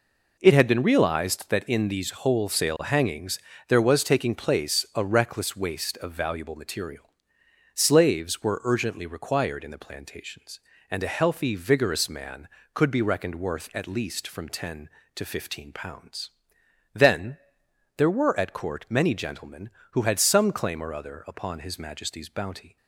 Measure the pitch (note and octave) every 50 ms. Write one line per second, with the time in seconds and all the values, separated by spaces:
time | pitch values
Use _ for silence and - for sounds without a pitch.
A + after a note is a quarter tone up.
0 | _ _ _ _ _ _ _ _ - F#3 C#3+ C#3+ B2+ A2+ A#2 A#2 C3+ G#3+ C4+ C#4+
1 | C3 E2+ D#2+ D#2 F2 F#2+ - - - _ G#2+ G2 - - B2 A2 G#2+ G2+ G2 F#2+
2 | F#2 - - - - C3+ B2+ A2+ G#2 F#2+ - - F2+ D#2+ D#2+ - D2+ - C#3 D3
3 | C#3 G2+ D2+ D2 F2 F#2 - - _ - - - - _ B2+ A#2+ A2+ B2 C#3+ C#3+
4 | - - C#3+ B2+ - A#2+ G#2+ - - - C#3+ F2+ D2 D2 - - - _ _ A2+
5 | G2+ G2 G#2+ A#2 A#2 - - A2 G2 - - F#2+ F#2+ F2 D#2+ D#2+ - - - -
6 | - F2 E2 E2 E2 D#2+ E2 E2 D#2 D#2 D#2 - D2+ - - G#2+ F#2 D#2+ - -
7 | _ _ _ _ _ _ _ _ _ _ _ _ _ _ _ - - - C#3 D#3
8 | E3+ D3 F#2+ D#2+ E2 E2+ - - - A2 G2+ - - B2 B2 A2+ A#2 A2+ G2 F2
9 | F2 E2 E2+ E2 - - C#3 C#3 C3 E2+ C#2+ C#2+ - D2+ D2+ D2 - - C#2+ C#2
10 | C#2 - - E2+ - - - - _ - - - _ _ _ _ _ _ G#2 F#2+
11 | F#2 F2+ - - D#3+ E3+ E3 - D3+ B2+ G#2+ F2+ E2+ G2 C#3 C3+ B2+ F#2+ D#2+ D2+
12 | - - D#2 D2 C2+ C2+ C2+ C#2 D2 - - - _ _ _ - D#3 C#3 B2+ B2
13 | A2 G#2 G2 F2 - F2+ E2 E2 F#2 F#2+ E2 D#2 - - - G#2 F#2+ - F#2+ A#2+
14 | A#2 D#2+ - - - - - - E2 D#2+ - - - F2 D#2+ D2+ D2+ - _ _
15 | _ _ _ - - - - D#2+ - - - - D2 D2 D2 - - F#2 D2+ -
16 | - - - - - - _ _ _ _ _ _ _ _ _ _ _ _ _ G#2+
17 | C3+ C3+ F#2+ D#2 F#2 A#2 C#3+ _ _ _ _ _ _ _ _ _ _ _ _ -
18 | D3 D#3+ F#3+ B3 D4 D4 - G2+ F#2+ - _ - - E2 D2 D2 - _ A2 C3
19 | E3+ F3 A2+ E2+ E2+ D2+ C#2+ - - D2 C#2+ D2+ F#2+ A#2 _ _ - _ _ B2+
20 | A2 A2+ G#2 - - - - G3+ G#3+ G#3 - - - F#2+ E2 D#2 D#2+ D#2+ D#2 D2
21 | C#2+ C#2+ C#2+ D2+ - - - - - F#2+ E2+ E2 D#2+ F2+ F2 - D#2+ D2+ D2+ -
22 | - - - E2 D#2 - _ G#2 G2+ F#2+ F2+ - - F2 _ _ _